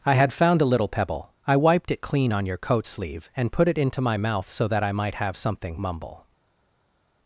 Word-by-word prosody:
I 140 0 +4
had 135 -1 +5
found 170 +2 +4
a - - +5
little 125 -5 +2
pebble; - - -4 0.2
I 140 -1 +4
wiped 165 +4 +4
it - - -3
clean 135 -6 0
on 100 -1 -2
your 90 -1 -5
coat 115 +1 0
sleeve - - -4
and 120 -4 -2
put 170 - +3
it 170 -2 +2
into 135 -2 0
my 115 -4 +1
mouth 100 -2 -3
so 115 -3 0
that 105 -1 0
I 100 - -1
might 105 -2 -3
have 95 -3 -4
something 95 -4 -4
mumble. 90 -4 -8
115 Hz, 225 wpm, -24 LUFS, 100-140 Hz, 0.2 s, had